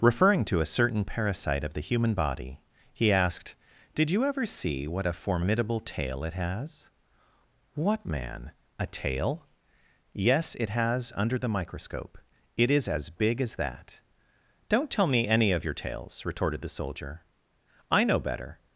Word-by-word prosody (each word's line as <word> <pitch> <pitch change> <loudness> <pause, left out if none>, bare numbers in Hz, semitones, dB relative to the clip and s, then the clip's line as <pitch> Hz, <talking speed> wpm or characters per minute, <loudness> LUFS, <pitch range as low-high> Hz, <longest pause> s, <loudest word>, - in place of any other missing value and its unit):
Referring 180 - +6
to 90 - +1
a 80 - +2
certain 110 +6 +3
parasite 95 -10 0
of 75 0 -6
the 75 - -3
human 115 +5 +1
body, 70 -6 -3 0.3
he 110 -3 +4
asked,' 90 -3 +2 0.4
Did 155 0 +3
you 220 +8 +3
ever 275 -3 0
see 75 - +1
what 90 +3 -2
a 85 - 0
formidable 105 +6 0
tail 65 -9 -5
it 80 +1 -5
has?'' 95 - -5 0.8
"What, 200 +9 0
man, 60 -6 -6 0.3
a - - 0
tail?'' 65 0 -2 0.7
Yes 130 +11 +4
it 115 -3 -1
has; 120 +2 +1
under 115 +5 0
the 125 - -2
microscope 100 -5 -5 0.4
it 120 +2 +5
is 145 -1 +4
as 75 - -2
big 110 +9 0
as 125 -4 0
that.'' - - -6 0.7
Don't 260 +7 +2
tell 200 -4 +4
me 120 -4 +3
any 110 -1 +5
of 85 -3 0
your - - -1
tales!' - - -6
retorted - - -2
the - - -6
soldier.' 75 +5 -7 0.7
I - - +7
know - - +3
better. - - -6
110 Hz, 160 wpm, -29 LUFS, 80-125 Hz, 0.8 s, I